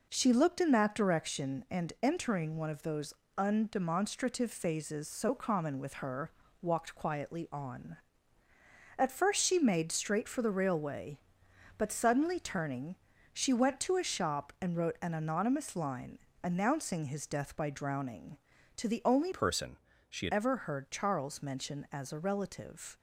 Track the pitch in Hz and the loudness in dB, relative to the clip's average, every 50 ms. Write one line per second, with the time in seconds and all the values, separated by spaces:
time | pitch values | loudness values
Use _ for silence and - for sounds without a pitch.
0 | _ _ - - - 254 233 240 311 349 349 - 359 320 262 214 208 208 208 - | _ _ -4 4 6 6 8 8 6 6 6 2 4 6 6 6 6 4 2 2
1 | 208 190 170 156 - - - - 143 135 135 131 - _ - 185 170 156 - _ | 4 4 4 2 2 -2 -4 -4 -2 -2 -4 -4 -6 _ -4 -2 -2 -4 -2 _
2 | - 262 339 359 - 247 214 175 160 156 160 160 156 156 151 147 - 165 156 151 | 2 2 2 2 0 0 0 0 0 -2 -2 -2 -2 -4 -4 -4 -4 -2 -2 -2
3 | 147 - - _ _ _ _ - 196 202 208 220 220 208 - 208 180 165 165 185 | -4 -6 -10 _ _ _ _ 0 2 2 4 2 2 0 0 -2 0 0 0 0
4 | 214 - - - - 247 - - 247 220 - - - 175 156 156 151 - 156 147 | 0 -2 -2 -2 -2 -2 0 0 -2 -2 -2 -2 -2 0 0 -2 -4 -6 -6 -8
5 | 151 - - - - 220 269 - - - 214 185 160 156 139 131 139 139 - - | -8 -8 -8 -2 0 0 0 0 0 0 0 0 0 -2 -4 -4 -6 -8 -8 -6
6 | - 139 127 131 156 - _ _ _ _ _ _ - 170 170 165 - - - - | -6 -6 -4 -6 -6 -8 _ _ _ _ _ _ 0 0 0 0 0 -6 -12 -4
7 | - 170 151 147 139 - 160 170 170 - - 147 143 127 123 135 143 165 165 - | -4 -2 -2 -2 -4 -6 -6 -8 -8 -6 -6 -8 -6 -8 -10 -10 -12 -14 -14 -16
8 | _ _ _ _ _ _ _ _ _ _ _ _ - - - - - - - - | _ _ _ _ _ _ _ _ _ _ _ _ -20 -20 -20 -20 -20 -14 0 2
9 | 262 254 - - 370 403 403 - - - 370 359 311 226 180 165 160 165 - - | 2 2 4 4 4 4 4 4 4 4 4 6 6 6 6 4 2 0 -2 -4
10 | - - 208 208 - - - 262 220 185 180 190 190 190 180 156 151 143 131 107 | 0 0 0 0 0 -2 -2 0 0 0 2 2 2 2 2 2 0 -4 -6 -6
11 | 87 117 147 - _ _ _ _ _ _ - - - - - - 214 208 - - | -8 -10 -12 -14 _ _ _ _ _ _ -20 -20 -20 -20 -2 -2 -2 -2 0 4
12 | - 294 240 269 302 339 370 330 - - - 185 160 147 127 123 135 165 185 _ | 4 6 6 6 4 2 0 -4 -6 -4 -4 -4 -4 -4 -4 -6 -8 -8 -10 _
13 | _ _ _ _ _ _ _ - - - 254 226 254 277 269 - - - 370 370 | _ _ _ _ _ _ _ -2 2 2 4 6 4 4 4 0 0 0 2 2
14 | 349 - - - 190 156 147 143 - - - _ 190 180 170 170 170 165 - - | 2 -2 -2 0 0 0 0 -2 -6 -8 -10 _ -4 -2 0 0 0 0 -2 -2
15 | - 175 165 160 156 156 160 170 196 247 269 302 285 - - 180 160 139 127 123 | -4 -4 -4 -2 -2 -2 0 0 2 2 2 0 -2 -4 -4 -2 -2 -2 -4 -6
16 | 131 127 - - - _ _ _ - 180 175 175 196 233 302 320 - - 196 165 | -10 -12 -14 -16 -20 _ _ _ -4 -2 0 2 4 2 2 2 0 -4 -4 -4
17 | 156 127 147 147 - - 156 143 143 - - - 156 147 139 - 143 139 139 139 | -4 -4 -6 -6 -6 -4 -2 -4 -4 -4 -4 -4 -4 -4 -2 -4 -4 -2 -2 -2
18 | 139 127 113 85 - - 151 - _ _ _ _ - _ _ - - 208 226 - | -4 -6 -8 -10 -14 -16 -16 -18 _ _ _ _ -20 _ _ -4 -2 -2 -2 2
19 | - 214 247 277 320 370 370 - - 90 82 - - - - - _ _ _ _ | 2 4 4 4 2 0 -2 2 2 2 2 0 -4 -6 -10 -18 _ _ _ _
20 | _ _ - - 202 202 190 214 208 254 269 220 - - 147 139 135 _ - - | _ _ -8 -4 -2 0 0 0 2 0 0 0 -2 -6 -6 -6 -6 _ -8 -2
21 | - 202 196 160 131 143 - - - 139 131 131 - - 147 143 139 - - 143 | 0 0 0 0 -2 -4 -8 -8 -6 -6 -6 -6 -6 -8 -8 -10 -10 -8 -8 -8
22 | 135 - 156 151 165 196 202 202 196 175 - - 110 - - - - - - _ | -8 -8 -8 -4 -2 -2 -2 -2 -4 -6 -8 -12 -12 -12 -12 -14 -16 -16 -16 _